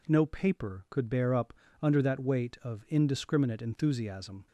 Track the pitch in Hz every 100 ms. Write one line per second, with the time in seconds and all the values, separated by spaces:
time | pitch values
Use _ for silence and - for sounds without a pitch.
0 | - 156 151 - 190 185 107 95 - -
1 | 117 127 123 127 117 - _ _ 151 147
2 | 135 135 131 131 123 - 123 107 - 151
3 | 147 135 - 156 131 113 117 113 151 127
4 | 110 95 98 95 -